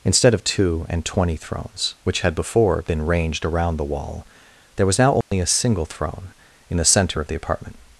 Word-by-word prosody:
Instead - - +6
of - - -1
two 85 -5 0
and 85 -2 -4
twenty 90 -4 -1
thrones, 75 - -5
which - - -1
had - - +1
before 115 -1 +1
been 80 -3 -3
ranged 80 -1 -1
around 85 0 -1
the 75 - -4
wall, 70 -1 -8 0.5
there 100 - +2
was 95 +3 +2
now 130 +2 +6
only 100 -6 -1
a 90 - -2
single 110 -5 +2
throne, 90 +5 -9 0.4
in 85 - -2
the 85 - 0
center 85 0 +5
of 75 - -5
the - - -5
apartment. - - -7
85 Hz, 205 wpm, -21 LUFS, 80-95 Hz, 0.5 s, Instead